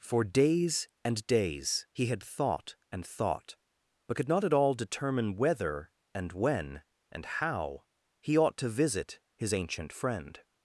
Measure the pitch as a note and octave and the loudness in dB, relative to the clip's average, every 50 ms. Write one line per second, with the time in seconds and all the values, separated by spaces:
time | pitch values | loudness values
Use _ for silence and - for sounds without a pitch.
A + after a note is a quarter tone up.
0 | - - B2 A#2 A2+ G2 F2 C3 C#3 D3+ E3 F3 F3 E3+ D#3 - - _ _ _ | -4 0 2 2 2 4 4 6 6 6 6 4 2 0 0 -2 -4 _ _ _
1 | _ A#2 A#2 G#2+ - - B2+ A2+ G2+ E2+ D2 C#2 C2+ - - - - _ _ - | _ -2 -2 -2 0 2 4 4 4 2 -2 -4 -4 -2 -2 -2 -4 _ _ -2
2 | B2 A#2 B2 G2+ - - - - D3 B2+ E2+ - - - - _ _ _ - F#2 | 0 0 -2 -4 -6 -12 -4 -2 0 0 0 -2 -4 -14 -18 _ _ _ -10 -10
3 | E2+ - - - A2+ F#2+ D2+ - _ - - _ _ _ _ _ _ _ _ _ | -10 -10 -4 -2 0 0 0 -2 _ -18 -20 _ _ _ _ _ _ _ _ _
4 | _ - A#2+ - C3 B2+ E3 G3 G3+ F3+ D3 C#3+ C#3+ C#3 C3+ A#2 A#2 - - - | _ -6 -4 -2 0 2 2 2 4 4 4 6 6 4 2 0 -4 -6 -4 -4
5 | C#3+ C#3 C3+ B2+ A2+ G#2 F#2+ F#2+ C3 D#3+ E3+ A2 G2 D#2 D2 D2 D2+ _ _ _ | -2 -2 0 0 0 0 0 2 2 2 2 0 -2 -2 -2 -4 -8 _ _ _
6 | _ _ _ F#2+ F2+ E2+ F2+ F2+ A2 C#3+ C#3+ G2 D2+ C#2 C#2 D2 _ _ _ _ | _ _ _ -6 -6 -6 -4 0 0 0 0 0 -4 -6 -10 -12 _ _ _ _
7 | _ _ - D#2+ D#2+ - - - D3+ E3 C#3+ F#2+ D#2 C#2+ C#2 C#2 _ _ _ _ | _ _ -14 -12 -10 -6 -4 -2 -2 -2 -2 -2 -4 -4 -6 -10 _ _ _ _
8 | _ _ _ _ - - D3+ D#3 D#3+ - - - C3 A#2+ G#2+ A#2+ D#3 D3+ G2+ F#2 | _ _ _ _ -2 2 4 4 4 4 2 -2 -4 -4 2 2 2 2 2 -4
9 | - - - _ _ _ _ _ A#2+ G2+ G#2 F#2+ F2+ D#2+ - - D#2+ D2 - - | -4 -6 -12 _ _ _ _ _ -2 0 0 0 0 -4 -6 -8 -8 -10 -8 -4
10 | - B2+ A#2 F#2 C#2+ C2+ - - _ _ _ _ | -2 -2 -2 -2 -6 -10 -14 -18 _ _ _ _